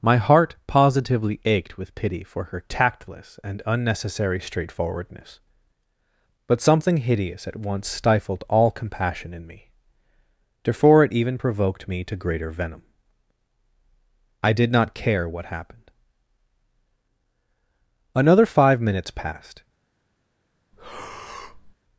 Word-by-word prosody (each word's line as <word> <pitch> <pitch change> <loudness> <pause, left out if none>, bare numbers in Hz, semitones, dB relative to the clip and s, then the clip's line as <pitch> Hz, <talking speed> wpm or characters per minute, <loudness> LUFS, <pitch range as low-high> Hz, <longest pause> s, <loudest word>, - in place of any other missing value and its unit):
My 120 +2 +5
heart 150 +7 +5
positively 130 -6 +2
ached 105 -6 -1
with - - -12
pity - - -6
for - - -9
her - - -10
tactless - - -3
and 100 +1 -10
unnecessary 110 -4 -2
straightforwardness. - - -8 1.1
But 120 -1 +2
something 155 +5 +3
hideous 100 - -3
at - - -10
once 100 -2 -6
stifled 105 -4 0
all 110 +1 +4
compassion 90 -6 -7
in 85 -1 -15
me; 85 - -23 0.9
therefore 150 +6 +6
it 140 - -1
even 120 +2 -1
provoked 105 -7 -3
me 90 -1 -6
to 105 - -8
greater 85 -4 -5
venom. 80 -1 -9 1.6
I 105 +2 +3
did 120 +1 +1
not 115 -2 +2
care 100 -7 -2
what 85 +1 -10
happened. 85 +7 -14 2.2
Another 165 +12 +7
five 135 - +4
minutes 100 -6 -3
passed. - - -12
110 Hz, 110 wpm, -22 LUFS, 95-125 Hz, 2.2 s, Another